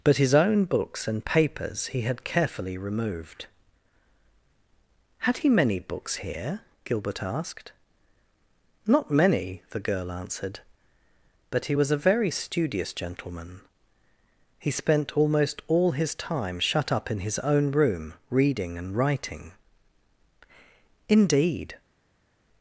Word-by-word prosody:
But 145 -2 +6
his 140 -1 +4
own 195 +7 +6
books 175 - -2
and 110 0 -3
papers 160 -2 +1
he 130 - -3
had 125 +2 -3
carefully 105 - -1
removed. 100 -4 -6 1.7
"Had 250 0 +1
he 300 - +3
many 135 - +4
books - - -6
here?" - - -6 0.2
Gilbert - - -3
asked. - - -6 1.2
"Not 275 - +4
many," 145 - +3
the 110 - -5
girl 95 -3 -3
answered; 95 +2 -7 0.9
"but - - -1
he 145 - -1
was 145 0 +2
a 145 -1 0
very 200 +1 +4
studious 165 +2 -2
gentleman. 90 0 -10 1.0
He 150 - -3
spent 150 +2 +1
almost 150 -1 +2
all 175 +2 +4
his 155 +2 -1
time 100 - -5
shut 145 - +1
up - - -1
in 110 -3 -3
his 105 +3 -3
own 145 0 +2
room 95 - +1 0.2
reading 130 -10 +1
and 90 +3 -8
writing." 135 +2 -2 1.5
"Indeed!" 175 -8 +4
140 Hz, 120 wpm, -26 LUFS, 95-155 Hz, 1.7 s, But